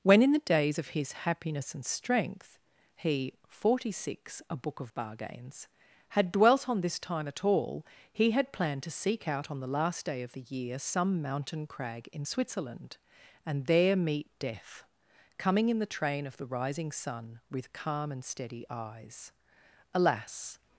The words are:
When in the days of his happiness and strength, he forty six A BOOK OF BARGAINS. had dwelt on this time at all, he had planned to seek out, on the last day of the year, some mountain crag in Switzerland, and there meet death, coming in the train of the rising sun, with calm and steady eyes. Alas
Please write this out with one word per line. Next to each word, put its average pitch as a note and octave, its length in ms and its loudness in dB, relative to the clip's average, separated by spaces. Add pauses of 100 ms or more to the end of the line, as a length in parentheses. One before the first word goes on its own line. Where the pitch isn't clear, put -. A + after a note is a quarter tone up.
When G3+ 200 10
in C#4 80 8
the D4+ 80 4
days D3+ 400 4
of D3+ 100 -6
his D3 220 -2
happiness D#3 640 -4
and C#3 100 -10
strength, - 720 -2 (380)
he C3+ 400 -2 (120)
forty - 580 0
six - 440 -10
A E3 60 -2
BOOK C#3 240 -6
OF B2 160 -10
BARGAINS. A#2 720 -10 (420)
had F#3+ 220 2
dwelt A3+ 360 6
on A3+ 140 0
this E3+ 160 -2
time D#3 300 -4
at - 180 -6
all, D3+ 400 2 (260)
he A3+ 200 4
had C4+ 200 2
planned C#3+ 300 -2
to D#3+ 100 -8
seek - 360 -2
out, D3 240 -2
on C#3 80 -4
the C3 80 -6
last D3+ 360 0
day C3 200 -4
of B2 100 -10
the C3 80 -10
year, B2+ 380 -6
some F#3 420 0
mountain D3 460 -4
crag A#2 440 -8
in C#3+ 140 -6
Switzerland, C#3+ 720 -6 (500)
and C#3+ 200 -2
there F3+ 320 6
meet D3+ 320 -2 (100)
death, - 440 -8 (520)
coming G3+ 320 2
in A#3 120 0
the G#3 60 0
train C#3+ 400 -2
of C3 120 -12
the C#3 80 -8
rising C#3 480 -4
sun, A#2 480 -10 (100)
with C3 220 -6
calm D3 360 -4
and C3 140 -8
steady A#2 460 -10
eyes. A2+ 640 -12 (600)
Alas D3 680 0 (200)